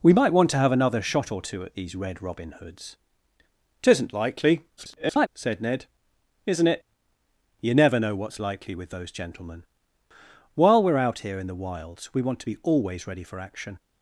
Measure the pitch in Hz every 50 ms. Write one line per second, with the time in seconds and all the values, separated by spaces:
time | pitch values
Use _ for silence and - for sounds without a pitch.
0 | - 165 180 226 277 208 165 180 180 165 - 139 135 131 127 127 131 127 117 113
1 | 98 - - 147 131 - 110 92 - - - 92 90 - _ 101 92 87 92 92
2 | 95 95 90 - 95 90 85 - 85 80 - - - 85 80 - - - - _
3 | _ _ _ _ _ _ _ _ _ _ _ _ _ _ _ _ - 254 233 139
4 | 117 - - 101 110 127 - - - 151 165 143 _ _ _ - - - - -
5 | - - - - 294 - _ - - 120 107 98 113 117 127 131 - _ _ _
6 | _ _ _ _ _ _ _ _ _ 214 180 160 170 165 170 - _ _ _ _
7 | _ _ _ _ _ _ _ _ _ _ _ _ - 117 120 143 151 143 127 117
8 | 110 107 104 95 104 107 - - 104 101 101 95 - - 95 85 90 85 - 90
9 | 90 87 - - 90 87 82 - 90 82 82 85 - _ _ _ _ _ _ _
10 | _ _ _ - - - - _ _ _ _ 143 165 196 220 233 202 185 156 135
11 | 127 120 110 - - 104 95 95 92 92 90 90 95 92 90 82 78 85 85 -
12 | - - - 131 120 127 123 - - 117 107 - - 165 160 143 104 92 90 87
13 | - - 95 90 87 - - 92 92 95 _ - - 104 98 - _ _ _ _